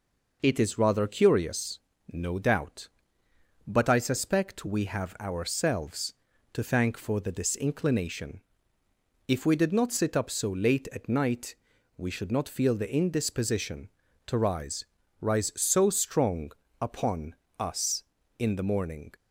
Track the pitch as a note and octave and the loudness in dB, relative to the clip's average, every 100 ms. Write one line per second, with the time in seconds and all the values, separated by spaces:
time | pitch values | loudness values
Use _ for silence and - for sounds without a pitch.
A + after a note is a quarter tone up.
0 | _ _ _ _ C#3 C3 G#2+ - G#2+ G#2 | _ _ _ _ 2 4 0 4 2 4
1 | G#2 - G3+ B2 D#2 - - - _ _ | -2 4 6 6 0 -6 -10 -14 _ _
2 | - E2+ F2 F#2 A#2+ G2+ C#2+ - - _ | -12 -6 -4 0 2 2 0 -14 -20 _
3 | _ _ _ _ _ _ - A2+ A#2+ B2 | _ _ _ _ _ _ -2 0 4 2
4 | - B2+ - G3 F#3+ - G2+ G#2 G2+ G2 | 2 -4 0 0 0 -8 -4 -2 -2 -4
5 | F#2 - G2+ F2 E2 - E3 G#2 D2+ - | -6 -6 -6 -6 -4 0 0 0 -4 -8
6 | - _ _ _ _ - A#2 B2 A#2 - | -10 _ _ _ _ -8 0 2 2 0
7 | - G#2 G2 F#2 F#2+ - C#3 C#3+ D#3 A#2 | -4 -2 -2 -4 -4 -2 -2 0 2 2
8 | E2+ - D2 F#2 _ _ _ _ _ _ | 0 -6 -10 -12 _ _ _ _ _ _
9 | _ _ - B2+ D#3+ D#3+ D#3+ G#3 A#3+ - | _ _ -2 0 2 2 4 2 0 0
10 | D#3+ C#3 B2 - G#2+ F#2+ A2 C3+ - - | 0 0 -2 -4 -2 2 2 2 0 -10
11 | - B2+ C3+ A#2+ - - _ _ _ - | -2 2 2 0 -6 -18 _ _ _ -6
12 | F#2 - F#2 B2+ D3 - C3 A2 G#2 C#3 | -6 -4 -2 -2 -2 0 2 2 0 0
13 | F3+ D#3 - - A#2 G#2+ - C#2+ - _ | 2 0 -2 -2 0 -2 -2 -10 -12 _
14 | _ _ - A#2+ A2 E2+ C#2+ - - _ | _ _ -4 0 2 0 -6 -10 -12 _
15 | _ _ G#2+ G#2+ G#2 - - F#3 G3 - | _ _ 0 0 0 -2 2 4 4 2
16 | - - A#2+ E2+ D2 - _ _ - - | 0 2 2 0 -6 -14 _ _ -8 -2
17 | B2+ F2 D#2 - _ - F#2 - - - | -2 -2 -6 -14 _ -8 -6 -4 -4 -4
18 | _ _ _ - A2+ F#2+ F#2+ G2+ F2 D#2 | _ _ _ -4 -2 0 0 0 -2 -8
19 | C#2+ - _ | -14 -20 _